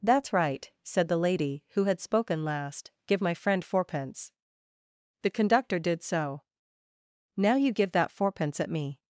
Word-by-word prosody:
"That's 245 Hz, +4 st, +3 dB
right," 155 Hz, -7 st, +1 dB
said 180 Hz, -3 st, +1 dB
the 175 Hz, -, +2 dB
lady 155 Hz, -5 st, 0 dB
who 200 Hz, -, +1 dB
had 195 Hz, -3 st, +1 dB
spoken 200 Hz, -6 st, 0 dB
last, 145 Hz, -2 st, -5 dB, 0.2 s
"give 200 Hz, 0 st, +2 dB
my 175 Hz, -3 st, +2 dB
friend 190 Hz, +2 st, 0 dB
fourpence." 160 Hz, -9 st, -3 dB, 0.9 s
The 200 Hz, -, +2 dB
conductor 225 Hz, -1 st, +3 dB
did 170 Hz, 0 st, -1 dB
so. 150 Hz, -5 st, -2 dB, 0.9 s
"Now 205 Hz, +5 st, +4 dB
you 275 Hz, 0 st, +4 dB
give 205 Hz, -4 st, +1 dB
that 170 Hz, -3 st, +3 dB
fourpence 175 Hz, -7 st, -2 dB
at -, -, -1 dB
me." 145 Hz, -4 st, -5 dB
180 Hz, 155 wpm, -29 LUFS, 155-200 Hz, 0.9 s, Now